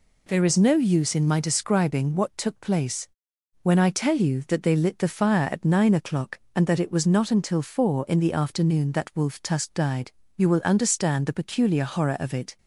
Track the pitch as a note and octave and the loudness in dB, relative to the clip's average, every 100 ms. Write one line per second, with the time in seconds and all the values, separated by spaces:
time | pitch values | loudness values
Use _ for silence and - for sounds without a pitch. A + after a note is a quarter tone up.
0 | _ _ - F#3 F3 F3+ A3 D#4 A#3 F3 | _ _ -4 2 2 4 4 4 4 2
1 | D3 D#3 D3+ D#3 D#3 - - G3 E3 C#3 | 2 0 0 0 -2 -6 0 0 2 0
2 | C#3 D#3+ G#3+ - A3 - - F#3 C3 - | -2 -2 -4 -4 -8 -6 -2 -2 -2 -6
3 | - _ _ _ _ _ F3+ F3+ F#3 - | -12 _ _ _ _ _ 2 4 4 2
4 | C4+ D#4 D#3+ C3 C#3+ E3 E3 D#3+ F3 - | -2 2 0 0 -2 -2 0 2 0 0
5 | F3+ - G#3 G3+ C3+ - D#3+ F3+ A3 F3+ | -6 0 0 2 0 -2 0 2 4 2
6 | - C#3+ B2+ - _ - F3 E3+ F3 E3+ | 0 -6 -6 -12 _ -2 0 0 0 0
7 | E3 G3 A3 G#3+ - E3 D3 - A#3 C3+ | 2 2 2 -2 0 -4 -4 -2 0 0
8 | C3+ E3+ E3 D#3 D3 - E3 D#3+ C#3+ C#3+ | 0 0 0 0 -4 0 0 0 0 -4
9 | - - D3 - - D#3 - - C#3+ C3 | -6 -4 -4 -6 -6 -6 -4 -4 -2 -4
10 | B2 _ _ - F#3 E3+ F3 G3+ A3+ - | -8 _ _ -2 2 2 2 0 0 -2
11 | F3 C#3 C#3 D3+ - - A#3+ D3+ C3+ F3+ | -2 0 -2 -4 -6 -2 0 0 -2 -2
12 | D3 C3+ C#3+ C3 - - | -2 -2 -6 -6 -8 -16